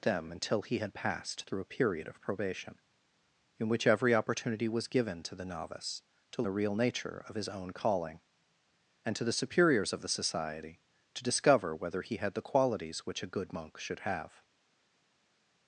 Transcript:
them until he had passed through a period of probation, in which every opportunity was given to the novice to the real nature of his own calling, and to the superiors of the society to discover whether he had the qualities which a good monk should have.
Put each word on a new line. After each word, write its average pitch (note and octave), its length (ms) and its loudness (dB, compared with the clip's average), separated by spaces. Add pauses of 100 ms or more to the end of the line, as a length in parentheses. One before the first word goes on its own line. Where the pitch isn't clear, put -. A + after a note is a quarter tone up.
them E2+ 300 0
until G2+ 300 -2
he A2 180 -2
had G2+ 140 -4
passed - 520 -4
through G2 160 -4
a - 140 -10
period F#2+ 320 0
of - 140 -14
probation, - 600 -6 (760)
in A2+ 100 -2
which A2+ 180 2
every A#2+ 280 8
opportunity A2+ 540 0
was A2 200 0
given G#2 360 0
to - 120 -10
the F#2 80 -8
novice E2 580 -8 (300)
to - 100 -2
the G2 100 2
real G#2 240 2
nature - 520 0
of G2 80 -10
his G2+ 120 -4
own F#2+ 240 -8
calling, E2+ 480 0 (840)
and A2 100 0
to - 80 -4
the A#2 80 2
superiors C3 600 4
of - 80 -8
the F2+ 60 -8
society D#2+ 720 -4 (340)
to - 100 -10
discover A#2+ 500 4
whether F2 280 -4
he G#2+ 160 -4
had G2+ 160 -2
the A2 80 -4
qualities G2+ 640 0
which - 180 -6
a F#2 100 -12
good F#2 180 -6
monk D#2+ 260 -8
should - 220 -8
have. E2 420 -6 (1300)